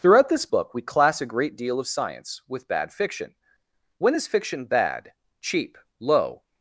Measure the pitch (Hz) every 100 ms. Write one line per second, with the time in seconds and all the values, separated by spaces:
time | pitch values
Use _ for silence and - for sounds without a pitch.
0 | 180 226 269 320 - 101 82 120 117 147
1 | 147 151 123 113 147 107 123 123 127 -
2 | 107 62 - - _ 127 _ 82 80 -
3 | - - - _ _ _ _ _ _ _
4 | 208 311 - 214 - 151 120 123 87 62
5 | - _ _ _ - 90 - - _ _
6 | 123 147 67 64 _ _